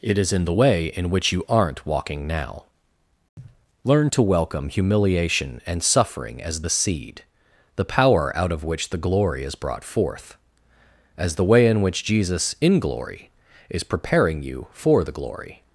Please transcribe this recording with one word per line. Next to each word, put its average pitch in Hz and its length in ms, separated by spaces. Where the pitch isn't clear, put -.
It 104 160
is 101 160
in 90 120
the 85 80
way 95 440
in 87 160
which 95 220
you 92 160
aren't 95 360
walking 73 400
now. 73 380
Learn 147 280
to - 100
welcome 82 480
humiliation 90 960
and 85 160
suffering 62 580
as 80 200
the 80 100
seed, 69 540
the 95 60
power 131 520
out 87 160
of 80 120
which 80 260
the 90 80
glory 90 460
is 69 120
brought 65 280
forth, - 520
as 87 160
the 92 100
way 117 220
in 110 160
which 92 220
Jesus 92 580
in 175 180
glory 62 520
is 87 120
preparing 82 640
you 64 280
for 147 320
the 76 100
glory. - 500